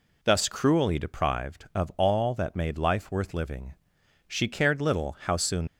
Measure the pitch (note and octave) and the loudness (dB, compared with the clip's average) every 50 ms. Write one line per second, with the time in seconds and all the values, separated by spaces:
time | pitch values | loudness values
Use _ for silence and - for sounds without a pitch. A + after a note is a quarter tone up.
0 | _ _ _ _ _ A#2 G#2 F#2+ - - - - - C3+ D#3 E3 C#3 G#2 E2+ D2 | _ _ _ _ _ 4 4 4 2 -4 -4 2 2 4 4 4 2 2 0 0
1 | - - - - F2 D2 C2 A#1+ B1+ C#2 - - - - _ G#2 F2 D#2 - - | -2 -6 -2 0 0 0 0 -2 -6 -8 -12 -16 -20 -6 _ -2 -2 -2 0 2
2 | F#2 G2 G#2 G#2+ A2+ B2 B2 G#2+ F#2 - - F2+ E2 D#2+ D2 D#2 D#2+ E2+ F2+ G#2 | 4 4 4 2 0 -2 -2 -2 -4 -4 -2 -2 -2 -2 -2 0 0 2 0 0
3 | - - F#2+ F#2+ G2 - - E2+ D#2+ C#2+ D2 B1+ C2 C2 - _ _ _ _ _ | -2 -4 -4 -4 -4 -2 -4 -4 -4 -4 -6 -10 -10 -12 -14 _ _ _ _ _
4 | _ _ _ _ _ _ - - B2 A#2 - - D3 D3 D3+ C#3 C#3+ D#3 B2 E2+ | _ _ _ _ _ _ -2 -2 -2 -2 0 0 2 2 2 2 0 0 0 0
5 | D2+ C#2+ C#2 - - - F2 E2+ - - F#2+ F2 E2 D#2+ _ | -2 -4 -8 -6 -2 -2 -2 0 0 -2 -2 -2 -2 -4 _